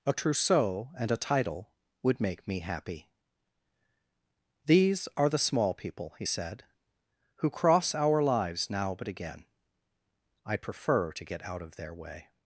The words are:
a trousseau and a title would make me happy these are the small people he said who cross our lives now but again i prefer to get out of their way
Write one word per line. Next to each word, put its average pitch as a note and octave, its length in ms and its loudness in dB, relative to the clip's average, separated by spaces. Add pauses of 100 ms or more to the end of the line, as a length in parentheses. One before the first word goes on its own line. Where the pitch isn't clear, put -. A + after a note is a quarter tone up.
a C#3 80 2
trousseau C3 840 0
and A#2 140 -2
a A#2 60 2
title G#2+ 560 -2 (280)
would B2+ 180 2
make - 280 -2
me F#2+ 120 -4
happy E2 520 -8 (1500)
these F#3+ 500 6
are D3 140 4
the D3 80 0
small A2 360 2
people - 440 -8
he G2+ 80 -8
said F2+ 420 -6 (720)
who D3+ 140 0
cross E3+ 440 4
our D3+ 280 2
lives G#2 480 0
now G2 240 -2
but G#2+ 140 -8
again E2+ 380 -10 (960)
i G#2+ 120 -2
prefer G2 560 0
to - 140 -12
get E2+ 180 -8
out F2+ 200 -8
of E2 140 -14
their E2+ 180 -10
way D#2+ 340 -14 (160)